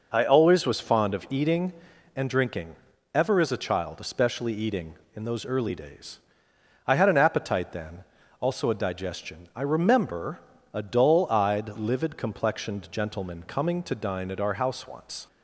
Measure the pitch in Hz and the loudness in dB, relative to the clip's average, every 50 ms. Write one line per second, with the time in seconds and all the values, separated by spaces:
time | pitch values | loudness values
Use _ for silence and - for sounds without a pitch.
0 | _ _ - 113 120 117 135 151 160 170 180 175 - 131 113 - - - 117 110 | _ _ 0 0 4 8 8 8 10 8 6 6 4 0 -2 -2 2 2 4 4
1 | 107 101 98 92 - - 139 135 151 156 165 170 180 185 180 - - - - - | 4 2 0 -2 -4 -4 -2 0 2 2 2 0 0 -4 -6 -10 -20 -20 -20 -20
2 | _ _ _ 135 135 131 127 131 131 113 - 95 85 82 78 - _ _ _ _ | _ _ _ -6 -4 0 0 0 0 0 -2 -8 -8 -8 -14 -20 _ _ _ _
3 | _ _ - 135 165 214 208 185 165 139 131 113 - - 104 90 85 80 82 - | _ _ 0 0 2 4 2 2 2 2 0 -6 -2 0 0 0 0 -4 -10 -12
4 | - - - - 127 120 - - 120 117 110 104 110 110 101 90 82 80 76 - | -14 -10 0 0 0 0 0 -2 -4 -4 -2 -2 -2 -2 -2 -4 -6 -8 -16 -18
5 | _ _ _ 104 110 117 120 113 - 127 131 131 117 104 90 78 76 71 73 - | _ _ _ -10 -6 -6 -6 -6 -6 -4 -2 -2 -2 -2 -4 -6 -10 -16 -16 -18
6 | - - - _ _ _ _ _ _ _ _ _ _ _ _ _ _ - 131 147 | -18 -20 -20 _ _ _ _ _ _ _ _ _ _ _ _ _ _ 2 4 4
7 | 190 202 170 139 135 131 - - - - 107 92 90 - - 87 80 78 82 95 | 6 6 6 6 4 4 4 0 -2 0 0 0 -2 -4 -8 -10 -10 -10 -14 -16
8 | - _ _ _ _ _ _ _ 123 131 131 - - 123 110 98 107 92 90 87 | -18 _ _ _ _ _ _ _ -4 -4 -2 -2 -2 -2 0 0 -2 -4 -4 -4
9 | 95 90 87 - - - 80 80 87 - _ 117 139 143 151 165 170 196 254 254 | -6 -8 -8 -8 -12 -14 -16 -16 -20 -16 _ -6 -4 -2 0 2 4 4 4 4
10 | 175 - 87 85 87 123 180 - - _ _ _ _ _ - 107 107 98 117 120 | 2 -2 -6 -6 -6 -8 -8 -10 -16 _ _ _ _ _ -8 -8 -8 0 4 4
11 | 127 147 160 175 185 - 117 107 101 101 104 104 107 110 104 107 110 107 127 131 | 6 6 6 4 4 2 2 2 2 2 0 -2 -2 -6 -8 -4 -2 -2 0 0
12 | 156 156 151 - - 113 101 - - 110 107 - - - 101 101 95 - - 110 | -2 -4 -4 -6 -6 -6 -4 -2 -2 -2 -2 -2 -6 -6 -6 -8 -8 -8 -4 -4
13 | 104 104 - 104 95 90 85 85 87 - - 135 151 170 175 175 175 - 131 110 | -4 -4 -4 -6 -8 -6 -8 -12 -12 -6 -4 -2 -2 -2 -2 -4 -4 -6 -6 -6
14 | 110 101 95 92 92 92 95 98 101 104 98 101 127 131 131 - - - - - | -4 -4 -4 -4 -6 -6 -4 -2 -2 -2 -2 -2 -2 -4 -4 -6 -14 -16 -18 -18
15 | _ - - - - _ _ _ | _ -16 -16 -16 -16 _ _ _